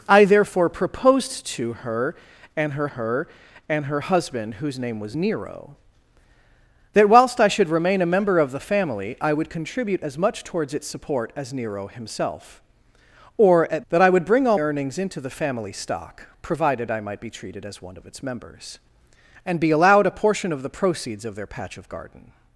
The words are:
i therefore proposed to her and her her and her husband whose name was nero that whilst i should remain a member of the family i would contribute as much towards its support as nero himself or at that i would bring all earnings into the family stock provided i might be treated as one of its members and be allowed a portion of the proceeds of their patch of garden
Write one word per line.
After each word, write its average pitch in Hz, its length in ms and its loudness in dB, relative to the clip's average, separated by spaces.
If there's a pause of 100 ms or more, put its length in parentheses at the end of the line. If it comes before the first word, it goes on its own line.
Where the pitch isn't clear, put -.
i 208 180 10
therefore 190 440 4
proposed - 760 0
to 117 260 -6
her 120 420 -4 (400)
and 151 180 -2
her 147 160 -4
her 127 420 -4 (400)
and 151 180 -2
her 143 160 -2
husband 120 540 -2
whose 131 240 -6
name 117 200 -6
was 107 180 -8
nero 143 600 -6 (1160)
that 208 160 6
whilst 247 300 6
i 208 100 6
should 185 200 2
remain 175 320 0
a 170 60 2
member 185 320 2
of 143 120 2
the 135 80 -8
family 131 600 -4
i 151 120 0
would 156 160 -2
contribute 190 540 -4
as 139 160 -8
much 220 240 -2
towards 147 320 -6
its - 120 -6
support 127 500 -6
as 135 160 -10
nero 104 340 -6
himself 110 760 -10 (760)
or 180 340 6
at 156 180 -6
that 170 120 4
i 185 80 8
would 180 160 4
bring 247 220 4
all 214 100 4
earnings 143 400 -2
into 185 220 -6
the 131 100 -8
family 120 420 -6
stock - 520 -10 (180)
provided 135 500 -2
i 110 80 -2
might 104 200 -8
be 117 100 -12
treated 98 360 -14
as 101 160 -14
one 92 160 -16
of - 80 -20
its - 160 -18
members - 580 -12 (680)
and 170 140 -2
be 160 100 2
allowed 185 360 6
a - 60 2
portion 202 400 0
of 135 100 -6
the 131 80 -8
proceeds 123 560 -4
of 104 100 -8
their 101 120 -10
patch - 300 -12
of 92 100 -20
garden - 440 -16 (240)